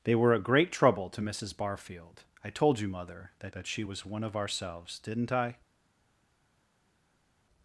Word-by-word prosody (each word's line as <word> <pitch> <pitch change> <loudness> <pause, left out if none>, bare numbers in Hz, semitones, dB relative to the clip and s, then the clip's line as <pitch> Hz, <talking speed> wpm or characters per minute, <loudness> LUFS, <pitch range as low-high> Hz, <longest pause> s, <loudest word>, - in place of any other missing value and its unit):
They 115 - +4
were 120 +1 +6
a 115 - +3
great 140 - +5
trouble 115 - +4
to 120 - -9
Missus 105 -2 -5
Barfield 90 -3 -9 0.2
I - - -8
told 150 -6 +3
you, 105 - -3
mother, 90 0 -11
that 100 -2 -12
that 95 -1 -12
she 110 - -4
was 100 -2 -8
one 105 +3 -7
of 110 -1 -6
ourselves, 95 -4 -5
didn't 120 +2 -4
I?" 120 -1 0
105 Hz, 165 wpm, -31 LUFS, 95-120 Hz, 0.2 s, were